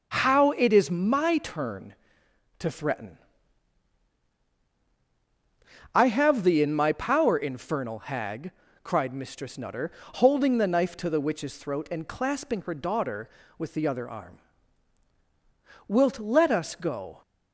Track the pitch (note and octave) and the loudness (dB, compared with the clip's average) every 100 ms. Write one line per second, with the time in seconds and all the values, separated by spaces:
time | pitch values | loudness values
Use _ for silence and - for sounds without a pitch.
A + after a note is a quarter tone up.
0 | _ - C4 C#4 C#4+ - A#3+ G#3 F#3 F3 | _ -2 2 6 4 6 6 6 4 0
1 | G3 C#4 D#4+ E4 - E3 B2+ G2 G2+ - | 0 2 2 0 -2 -6 -6 -6 -12 -20
2 | _ _ _ _ _ _ E3 - D3+ - | _ _ _ _ _ _ -6 -2 -4 -4
3 | G2+ - _ _ _ _ _ _ _ _ | -6 -18 _ _ _ _ _ _ _ _
4 | _ _ _ _ _ _ _ _ _ _ | _ _ _ _ _ _ _ _ _ _
5 | _ _ _ _ _ _ _ - - F#3+ | _ _ _ _ _ _ _ -20 -2 2
6 | B3+ G#3+ D4+ C4 F3+ D#3+ D3 D3+ D3+ D#3 | 4 4 2 4 2 4 2 2 0 0
7 | - C#4+ D4+ E3 D3 B2+ - D3+ A#2+ A2 | 0 2 2 0 -2 -8 -6 -6 -4 -8
8 | - C3 G#2 A2+ F3 _ _ _ - E3+ | -8 -6 -6 -8 -12 _ _ _ -2 -2
9 | C3+ C3 C3 - C3+ - G#2+ A2+ D#3+ - | -2 -6 -12 -12 -12 -10 -10 -8 -10 -10
10 | - - B3+ C#4+ C4+ A#3+ G3 F3 F3+ - | -18 4 4 6 2 2 2 2 0 -2
11 | F3 D3+ C#3+ D3+ C#3 - - C#3+ - E3 | -2 -2 -2 -4 -8 -10 -6 -6 -6 -8
12 | D#3 - C4 C#4+ - G#3+ - D#3 E3+ A3+ | -8 -6 -4 -4 -6 -6 -6 -8 -4 -4
13 | C#3+ G#2 A#2 - - _ D#3+ D#3+ D3+ B2 | -4 -8 -10 -20 -20 _ -8 -2 -2 -4
14 | A#2+ A2+ F#2 - _ _ _ _ _ _ | -8 -12 -16 -20 _ _ _ _ _ _
15 | _ _ _ _ _ _ _ - - G#3 | _ _ _ _ _ _ _ -20 0 2
16 | C4+ - G#3+ C4+ E4 G3+ D3+ - E3+ A#2 | 2 0 0 2 4 0 -2 -6 -6 -6
17 | F#2 - _ _ _ | -10 -16 _ _ _